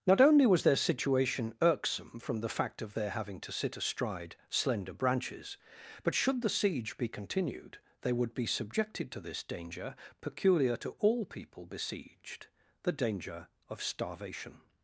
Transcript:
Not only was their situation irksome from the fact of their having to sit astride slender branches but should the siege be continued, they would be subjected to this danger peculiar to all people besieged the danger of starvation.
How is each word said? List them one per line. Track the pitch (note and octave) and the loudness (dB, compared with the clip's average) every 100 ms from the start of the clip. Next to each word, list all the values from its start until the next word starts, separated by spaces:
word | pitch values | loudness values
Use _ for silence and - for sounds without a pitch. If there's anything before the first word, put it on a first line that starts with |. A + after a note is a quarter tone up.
| - | 6
Not | F#3+ | 8
only | C#4 D4+ B3+ | 10 10 8
was | F3 | 8
their | D#3+ | 6
situation | C3+ - C3 C#3+ C3 C3 - A2+ - | 4 2 0 2 4 2 0 -4 2
irksome | E3+ D3 - - - A#2 | 2 2 -2 -6 -8 -8
from | - A2+ | -4 -2
the | A2+ | -2
fact | - B2 - | -2 -4 -4
of | G#2+ | -8
their | A2+ G#2 | -4 -2
having | G#2+ G2+ F2+ | -4 -6 -8
to | - | -8
sit | - C3+ A2+ | -4 -4 -4
astride | - - A2+ F2+ E2+ - _ | -6 -2 -4 -4 -10 -14 _
slender | - C#3 A2 F2+ | -2 0 -2 -4
branches | - C3 B2+ - - - - - - - - | 0 2 2 -2 -10 -12 -14 -18 -20 -18 -4
but | - | -2
should | - - C4 | 2 2 2
the | G#3+ | 0
siege | - G3+ D3 A2 - | 2 0 0 -4 -4
be | A#2 | -4
continued, | - G2+ F#3+ E3 B1+ D2+ - _ _ | -4 -4 -2 -2 -4 -12 -18 _ _
they | B2+ | -2
would | A#2+ A#2+ | 0 -2
be | B2+ A2+ | -2 -4
subjected | - G#2 G#3+ G#3+ - C3+ | -4 -2 -2 -2 -4 -8
to | - | -8
this | E2+ D#2 | -8 -10
danger | - F2+ E2+ E2+ A2 - - _ | -8 -8 -8 -8 -10 -10 -20 _
peculiar | D3 - F#3+ F3 B2+ A#2+ | -10 0 4 4 2 0
to | C3 - | -6 0
all | G#3 A#3+ G3+ | 2 2 -4
people | - - - F2+ | -8 -12 -14 -12
besieged | G2 - F2+ - _ - - - _ _ _ | -8 -6 -8 -12 _ -16 -16 -16 _ _ _
the | - | -4
danger | D3 A#2+ G2 F2+ E2+ E2+ _ _ | 0 0 0 -6 -10 -14 _ _
of | A2+ | -8
starvation. | - - F#2 F2 G2 F2+ - - _ _ | -6 -4 -6 -4 -10 -10 -12 -16 _ _